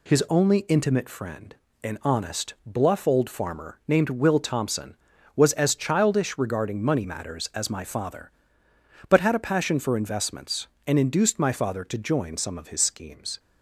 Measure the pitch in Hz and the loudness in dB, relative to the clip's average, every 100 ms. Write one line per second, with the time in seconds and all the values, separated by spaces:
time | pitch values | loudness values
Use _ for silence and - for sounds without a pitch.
0 | - 143 147 165 190 202 196 156 143 131 | 4 2 4 4 4 2 4 2 4 0
1 | - - 92 76 101 - _ _ 110 110 | -2 -12 -12 -12 -18 -20 _ _ -8 -4
2 | 143 123 87 82 - - 113 113 147 196 | 0 0 -2 -8 -8 -12 -8 2 2 4
3 | - 127 120 - 92 82 80 - - 156 | 2 2 0 -4 -6 -6 -14 -14 0 2
4 | 151 123 156 156 - 120 107 - 67 - | 2 2 4 2 0 -4 -2 -6 -10 -20
5 | _ _ _ - 147 - 143 - - 160 | _ _ _ 4 4 4 0 -2 -2 2
6 | 208 202 180 - 117 113 107 101 117 143 | 2 2 -2 -4 -2 -2 -2 -2 0 0
7 | 95 82 80 82 - 110 104 101 90 117 | -2 -8 -10 -10 -8 -6 -6 -6 -6 -6
8 | 95 - 80 _ _ _ _ _ _ - | -6 -12 -18 _ _ _ _ _ _ -20
9 | - 185 202 233 - 190 - 151 135 117 | 4 6 6 0 0 -2 0 -2 0 -2
10 | 107 107 - 69 - - - _ - 143 | -2 -4 -4 -8 -8 -8 -8 _ 0 2
11 | 135 156 220 - 139 123 104 95 92 117 | 4 4 2 2 -2 0 -4 -4 -6 -8
12 | 104 156 80 80 - 87 78 78 - - | -2 -2 -2 -6 -8 -8 -10 -2 -2 -2
13 | 78 - - - _ _ | -18 -14 -12 -12 _ _